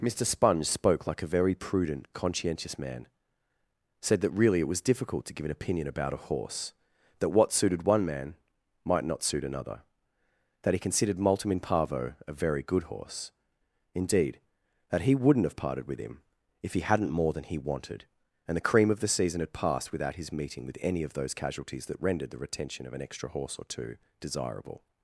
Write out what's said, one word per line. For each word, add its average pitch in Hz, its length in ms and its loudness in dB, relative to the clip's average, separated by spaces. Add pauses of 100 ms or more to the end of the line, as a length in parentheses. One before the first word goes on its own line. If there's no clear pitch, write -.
Mister 117 220 0
Sponge 85 400 4
spoke - 400 2
like - 160 -4
a 85 140 -4
very 90 180 4
prudent, 82 600 -2
conscientious - 680 -4
man; 64 280 -8 (920)
said 101 200 2
that 90 140 -2
really 101 240 4
it 78 80 2
was 87 140 -2
difficult - 440 0
to - 80 -14
give 76 120 -8
an 76 60 -4
opinion 82 340 -4
about 69 280 -4
a 69 120 -10
horse; - 480 -6 (460)
that 90 100 2
what 101 240 6
suited 90 300 2
one 104 200 4
man 73 320 -6 (480)
might 85 200 2
not 78 180 -2
suit 71 220 -2
another 65 400 -8 (800)
that 92 100 8
he 90 60 8
considered 98 380 2
Multum 98 340 4
in 92 80 4
Parvo 73 560 0 (120)
a 76 60 -8
very 73 300 0
good 90 220 2
horse; - 460 -12 (600)
indeed, 90 460 2 (500)
that 87 120 0
he 131 120 4
wouldn't 131 320 6
have 73 100 -4
parted 65 320 -4
with 67 120 -6
him 58 240 -10 (400)
if 92 100 -6
he 90 80 0
hadn't 104 300 2
more 80 240 2
than 73 100 -6
he 82 140 -6
wanted, 65 480 -6 (420)
and 82 80 -2
the - 140 0
cream 107 200 8
of 104 120 0
the 104 60 -2
season 87 340 0
had 80 100 -4
passed 73 400 -2
without 73 240 -4
his 78 160 -10
meeting 71 340 -8
with 64 140 -12
any 87 240 -2
of 69 80 -8
those 67 220 -6
casualties 69 540 -8
that - 120 -8
rendered 80 300 -2
the 62 140 -12
retention 71 420 -10
of 62 80 -12
an 67 80 -10
extra - 260 -10
horse 69 300 -8
or - 80 -14
two 57 320 -10 (240)
desirable. 62 600 -8 (220)